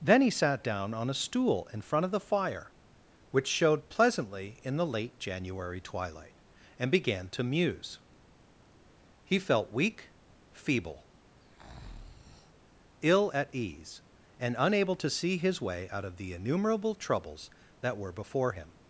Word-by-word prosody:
Then 210 - +9
he 255 -5 +6
sat 145 -7 +2
down 110 -3 -2
on 115 +3 -2
a 135 0 -1
stool 250 - +1
in 105 -2 -8
front 150 - +1
of 185 - -4
the 210 -3 -1
fire, 200 -3 -1 0.6
which 135 0 +2
showed 155 -3 +4
pleasantly 115 - +2
in 130 +1 -3
the 175 +3 +2
late 115 -6 -5
January 95 -1 -6
twilight, 85 -4 -8 0.5
and 125 +1 0
began 120 - +2
to 130 - -3
muse. 145 +4 -1 1.2
He 190 - +3
felt 190 - +1
weak, 220 +3 0 0.4
feeble, - - -3 1.9
ill 190 +6 +6
at 140 0 -1
ease 110 - -7 0.4
and 120 -1 -1
unable 190 +4 +4
to 165 -4 -2
see 175 +6 +1
his 185 +1 +1
way 90 0 -4
out 100 0 -6
of 95 -3 -9
the 90 -1 -9
innumerable 200 - 0
troubles 75 - -4 0.3
that - - -1
were 100 -3 -8
before 125 +6 -2
him. 85 -5 -14
130 Hz, 145 wpm, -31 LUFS, -, 1.9 s, Then